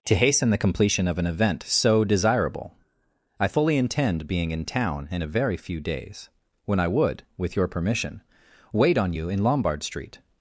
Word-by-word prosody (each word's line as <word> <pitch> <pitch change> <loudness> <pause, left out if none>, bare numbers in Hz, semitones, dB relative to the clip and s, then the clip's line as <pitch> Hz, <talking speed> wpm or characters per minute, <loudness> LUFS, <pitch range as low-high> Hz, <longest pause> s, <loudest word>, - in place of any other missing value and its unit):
'To 110 - +3
hasten 130 0 +4
the 105 - +3
completion 100 -2 +2
of 90 0 -2
an 85 - 0
event 85 +2 0
so 110 0 +4
desirable, 100 -3 +1 0.6
I 100 - +2
fully 150 +6 +2
intend 125 - -1
being 85 -3 -2
in 80 0 -5
town 80 - -3
in 90 -2 -4
a - - -5
very 75 - -1
few 85 -3 -8
days; - - -8 0.4
when 100 -2 0
I 90 - +2
would, 85 - 0
with 90 +1 -5
your 90 -2 +2
permission, 95 +6 -3 0.5
wait 135 +11 +4
on 90 -3 +1
you 80 +1 -5
in 100 0 -1
Lombard 115 - +1
street. - - -8
95 Hz, 185 wpm, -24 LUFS, 85-110 Hz, 0.6 s, hasten